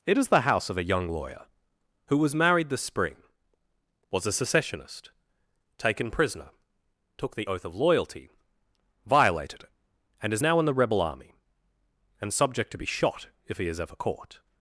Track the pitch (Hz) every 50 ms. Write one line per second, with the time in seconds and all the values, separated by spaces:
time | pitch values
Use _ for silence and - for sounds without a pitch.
0 | _ - 202 277 262 - 208 160 117 139 117 92 - - 95 92 87 87 95 92
1 | 90 85 82 80 69 65 - - - _ _ _ _ _ _ _ _ _ _ _
2 | _ - 143 147 156 147 143 156 165 175 175 170 160 139 135 120 - - _ 104
3 | 92 73 67 - _ _ _ _ _ _ _ _ _ _ _ _ _ _ _ _
4 | _ _ - 92 90 107 95 - 131 - - 165 - - - 78 - - - -
5 | - - _ _ _ _ _ _ _ _ _ _ _ _ _ - - 113 110 -
6 | 123 113 - - 160 - - 80 71 - _ _ _ _ _ _ _ _ _ _
7 | _ _ _ - - 127 - 120 110 98 95 92 - 90 82 98 139 175 170 127
8 | 82 - - - 65 - _ _ _ _ _ _ _ _ _ _ _ _ _ _
9 | _ 104 131 147 131 104 87 80 71 65 - - - _ _ _ _ _ _ _
10 | _ _ _ _ - 107 110 107 139 160 170 170 160 151 135 127 123 113 113 98
11 | 87 80 69 65 65 - _ _ _ _ _ _ _ _ _ _ _ _ _ _
12 | _ _ _ _ 104 104 - - 143 135 123 120 110 - - - - - - -
13 | - - - - - - _ _ _ - - - 95 85 82 85 82 - - _
14 | - 110 82 - - _ - - _ _ _ _